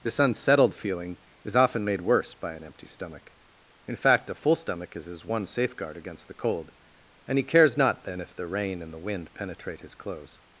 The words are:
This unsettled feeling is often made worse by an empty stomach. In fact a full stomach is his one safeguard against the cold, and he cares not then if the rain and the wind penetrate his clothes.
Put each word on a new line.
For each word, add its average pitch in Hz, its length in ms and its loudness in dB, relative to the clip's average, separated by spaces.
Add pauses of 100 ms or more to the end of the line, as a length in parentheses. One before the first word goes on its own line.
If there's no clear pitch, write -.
This - 160 -2
unsettled 135 540 6
feeling 90 440 -6 (260)
is 104 120 -6
often 123 300 4
made 98 160 0
worse 104 320 0
by 85 200 -8
an 78 100 -12
empty - 240 -18
stomach. - 480 -14 (520)
In 120 80 -6
fact 127 360 4
a - 40 -4
full 160 200 4
stomach 87 400 -6
is 78 100 -8
his 85 200 -12
one 110 200 -2
safeguard 90 500 -4
against 82 320 -12
the - 60 -16
cold, 87 380 -2 (560)
and 139 100 0
he 135 60 2
cares 147 340 6
not 131 260 2
then 90 160 -6
if 87 160 -10
the 90 120 -6
rain 95 340 -2
and 80 100 -10
the 80 80 -10
wind 90 360 -6
penetrate 90 460 -10
his 80 140 -16
clothes. 78 460 -12 (180)